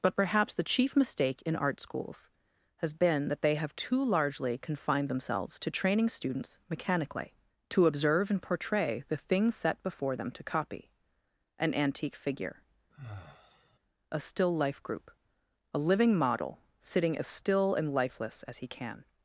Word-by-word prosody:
But 185 Hz, 0 st, +3 dB
perhaps 205 Hz, +2 st, +3 dB
the 175 Hz, -, -1 dB
chief 255 Hz, +9 st, +3 dB
mistake 135 Hz, -, +2 dB
in 160 Hz, 0 st, 0 dB
Art 140 Hz, -4 st, 0 dB
Schools -, -, -8 dB, 0.5 s
has 160 Hz, -2 st, -2 dB
been 155 Hz, -3 st, +3 dB
that 145 Hz, -, -2 dB
they 150 Hz, 0 st, +4 dB
have 150 Hz, -1 st, -4 dB
too 255 Hz, +2 st, 0 dB
largely 145 Hz, -, +1 dB
confined 145 Hz, -1 st, -1 dB
themselves 130 Hz, 0 st, -3 dB
to -, -, -3 dB
training 210 Hz, +4 st, +3 dB
students 130 Hz, -, -5 dB
mechanically 165 Hz, -2 st, -2 dB, 0.3 s
to 180 Hz, -, +6 dB
observe 155 Hz, +5 st, +4 dB
and 200 Hz, -3 st, +1 dB
portray 175 Hz, -, -1 dB
the 155 Hz, -, -1 dB
thing 195 Hz, +9 st, +2 dB
set 165 Hz, -8 st, -1 dB
before 140 Hz, -8 st, -3 dB
them 115 Hz, -, -5 dB
to -, -, -14 dB
copy, -, -, -4 dB, 0.7 s
an -, -, +1 dB
antique 145 Hz, +1 st, 0 dB
figure, 140 Hz, -1 st, -5 dB, 1.5 s
a 155 Hz, -, -3 dB
still 175 Hz, +3 st, +1 dB
life 140 Hz, -2 st, -1 dB
group, -, -, -8 dB, 0.6 s
a -, -, +1 dB
living 195 Hz, +8 st, +5 dB
model 160 Hz, -, 0 dB, 0.2 s
sitting 165 Hz, -4 st, 0 dB
as -, -, -4 dB
still 195 Hz, -1 st, +2 dB
and 150 Hz, -3 st, -1 dB
lifeless 125 Hz, -4 st, -2 dB
as -, -, -12 dB
he -, -, -10 dB
can. -, -, -10 dB
160 Hz, 155 wpm, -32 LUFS, 140-190 Hz, 1.5 s, to